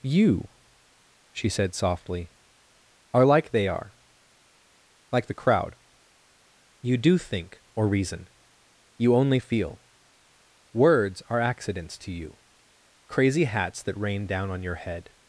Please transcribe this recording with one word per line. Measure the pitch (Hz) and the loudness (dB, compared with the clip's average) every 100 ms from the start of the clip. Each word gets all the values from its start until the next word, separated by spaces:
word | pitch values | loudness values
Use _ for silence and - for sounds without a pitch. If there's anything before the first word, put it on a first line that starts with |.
"You," | 135 160 214 90 - _ _ _ _ _ _ _ _ | 2 4 4 2 -4 _ _ _ _ _ _ _ _
she | - 110 | -6 -4
said | - 98 | -2 -4
softly, | - 95 90 - 87 85 _ _ _ _ _ _ _ _ | -2 -2 -2 -6 -10 -10 _ _ _ _ _ _ _ _
"are | 123 | 4
like | 131 151 160 | 6 4 2
they | 113 98 | -2 -2
are. | 87 - _ _ _ _ _ _ _ _ _ _ _ _ | -4 -8 _ _ _ _ _ _ _ _ _ _ _ _
Like | 123 - | -4 -4
the | |
crowd. | - - 104 - - _ _ _ _ _ _ _ _ _ _ | -4 2 2 0 -12 _ _ _ _ _ _ _ _ _ _
You | 123 123 | -2 2
do | 151 180 | 4 2
think | - 95 85 - _ | 0 -8 -10 -20 _
or | - 107 | -2 0
reason. | 98 92 87 90 _ _ _ _ _ _ - | 2 -2 -6 -16 _ _ _ _ _ _ 0
You | 120 | 4
only | 120 139 131 | 4 4 0
feel. | - 117 90 - _ _ _ _ _ _ _ _ _ | 0 -4 -4 -8 _ _ _ _ _ _ _ _ _
Words | 113 147 147 98 92 - | 2 4 4 0 -6 -6
are | 120 | -2
accidents | 120 123 - 95 82 - | -2 -4 -8 -8 -10 -14
to | - | -12
you... | 85 80 - _ _ _ _ _ _ _ | -10 -12 -16 _ _ _ _ _ _ _
crazy | - 135 147 | 2 2 2
hats | 143 104 87 - | 0 -2 -4 -6
that | - 98 | -8 -4
rain | 104 101 98 | -4 -4 -4
down | 95 98 | -4 -4
on | 92 | -6
your | 92 85 | -6 -8
head. | - 85 - _ | -8 -12 -14 _